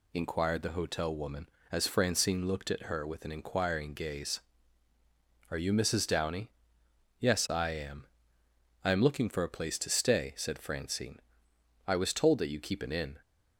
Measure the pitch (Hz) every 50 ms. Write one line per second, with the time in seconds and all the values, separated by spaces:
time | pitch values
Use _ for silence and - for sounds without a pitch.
0 | _ _ - 87 85 - - - 80 82 82 80 82 95 80 87 85 76 - -
1 | 85 80 80 76 73 71 69 73 80 - _ _ _ _ - 85 - - - 110
2 | 92 90 87 - - 104 92 92 90 92 95 95 - - 104 - - - 85 78
3 | 73 76 80 - - 80 78 78 - - - 92 90 87 82 78 73 73 71 -
4 | 82 78 73 73 71 - - - _ _ _ _ _ _ _ _ _ _ _ _
5 | _ _ _ _ _ _ _ _ _ - 85 82 85 95 101 107 110 - - 104
6 | 90 - 87 80 78 78 85 92 110 - _ _ _ _ _ _ _ _ _ _
7 | _ _ _ _ - 123 110 - - - 78 85 82 82 80 78 71 69 71 76
8 | - _ _ _ _ _ _ _ _ _ _ _ _ _ _ _ - 95 95 95
9 | 113 147 143 - 123 98 - 95 87 85 - - 82 80 - - - - - -
10 | - - 117 85 67 69 - - - - 76 - - - 76 69 71 - - -
11 | 64 64 67 - _ _ _ _ _ _ _ _ _ _ _ _ _ - 95 90
12 | 92 - - - - 160 156 113 85 73 73 76 - - 98 - - 62 76 85
13 | 80 71 71 - _ _ _ _ _ _ _